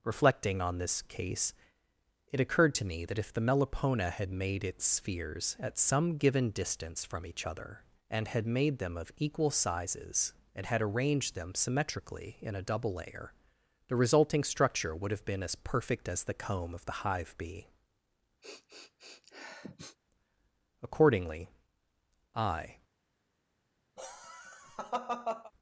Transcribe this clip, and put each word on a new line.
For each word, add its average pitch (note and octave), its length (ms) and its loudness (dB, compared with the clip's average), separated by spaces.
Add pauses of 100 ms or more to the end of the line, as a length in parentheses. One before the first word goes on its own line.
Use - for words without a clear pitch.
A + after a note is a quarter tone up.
Reflecting G#2+ 580 4
on F2 180 0
this - 240 0
case, - 500 -2 (760)
it C#3 80 0
occurred D3 360 6
to G#2+ 100 0
me E2+ 180 -4
that G#2+ 160 -2
if - 140 -4
the - 80 -2
Melipona B2 720 2
had F#2+ 200 -4
made F#2+ 320 -2
its - 220 -2
spheres E2+ 720 -2
at - 200 -4
some D#3+ 400 2
given C3 340 4
distance - 520 -4
from E2+ 220 -8
each E2+ 220 -8
other, - 360 -10 (280)
and A2 180 -2
had A2 180 0
made C3 320 2
them F2 180 -4
of E2 200 -8
equal D3+ 340 0
sizes - 840 0 (220)
and G2 120 -6
had A2+ 140 2
arranged B2 540 0
them F2+ 200 -8
symmetrically A2+ 840 -2
in G2+ 140 -6
a F#2+ 80 -4
double A2 320 -2
layer, - 380 -10 (560)
the B2 80 2
resulting D3 480 6
structure - 500 2
would G2 160 -4
have G2+ 140 -2
been F#2+ 180 -2
as - 140 -4
perfect - 520 -2
as F2+ 160 -2
the G2+ 100 -2
comb F2 380 -4
of E2+ 120 -10
the - 160 -6
hive F#2 360 -2
bee. F2 300 -10 (3250)
Accordingly F#2 680 4 (840)
I F#2 440 -2 (2750)